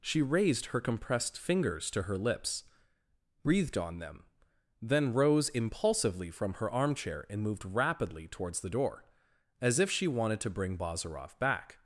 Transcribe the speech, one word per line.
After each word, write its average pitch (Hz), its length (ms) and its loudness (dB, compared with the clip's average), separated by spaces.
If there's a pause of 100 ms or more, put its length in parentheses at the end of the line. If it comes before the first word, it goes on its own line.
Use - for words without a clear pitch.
She - 220 0
raised 151 440 2
her 120 140 -2
compressed - 560 -2
fingers 127 540 0
to 98 120 0
her 98 140 -2
lips, - 460 -2 (800)
breathed - 340 2
on 85 220 -4
them, 78 260 -12 (560)
then 135 320 2
rose 143 360 6
impulsively 113 800 0
from 95 240 -4
her 110 160 -4
armchair 123 580 0
and 104 140 -2
moved 107 200 -2
rapidly 95 640 -2
towards 87 340 -6
the 95 80 -6
door, 120 360 -2 (560)
as 123 160 4
if 196 140 2
she - 160 0
wanted 113 340 0
to - 80 -2
bring 92 280 -2
Bazarov 82 600 -6
back - 480 -2